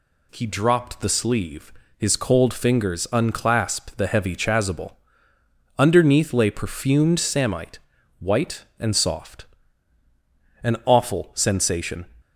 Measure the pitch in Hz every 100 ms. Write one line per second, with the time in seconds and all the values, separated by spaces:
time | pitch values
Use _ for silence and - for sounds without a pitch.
0 | _ _ _ - 117 95 113 123 123 -
1 | 104 - 110 120 82 73 - - _ _
2 | 104 - - 127 127 - 123 123 101 85
3 | - 120 113 - 113 117 95 - - -
4 | 95 110 95 85 - 113 98 78 - _
5 | _ _ _ _ _ _ _ - 147 175
6 | 156 143 160 123 107 - - - 135 143
7 | 156 170 - 147 123 85 85 - _ _
8 | _ _ 87 107 180 - _ _ 113 101
9 | 90 80 - - - _ _ _ _ _
10 | _ _ _ _ _ _ 120 113 - 123
11 | - 90 - - 113 98 - 87 - 85
12 | - - _